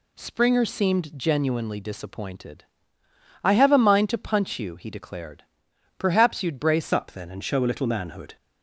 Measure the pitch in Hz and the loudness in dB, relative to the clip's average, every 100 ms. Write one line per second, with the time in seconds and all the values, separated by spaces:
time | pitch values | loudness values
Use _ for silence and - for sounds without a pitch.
0 | _ - - - 240 247 233 - 196 185 | _ -18 -14 2 4 4 2 2 2 2
1 | 156 135 160 147 139 120 113 104 101 104 | -2 -4 0 2 2 0 -2 -4 -6 -8
2 | 104 - 98 92 - 73 _ _ _ _ | -10 -8 -8 -8 -14 -16 _ _ _ _
3 | _ _ _ - 185 208 269 277 214 202 | _ _ _ -2 2 4 6 6 6 4
4 | 208 220 - 208 202 - 98 87 113 98 | 2 -2 -2 -2 -2 -4 -6 -6 -10 -10
5 | - 92 80 76 _ _ _ _ _ _ | -10 -10 -10 -14 _ _ _ _ _ _
6 | 185 180 - - 180 131 156 160 - 160 | 2 4 4 2 -6 -2 0 0 0 -2
7 | - - 87 92 - 139 123 120 120 110 | -2 -14 -10 -8 -4 0 0 0 -2 -2
8 | 87 85 73 - _ _ | -4 -10 -14 -18 _ _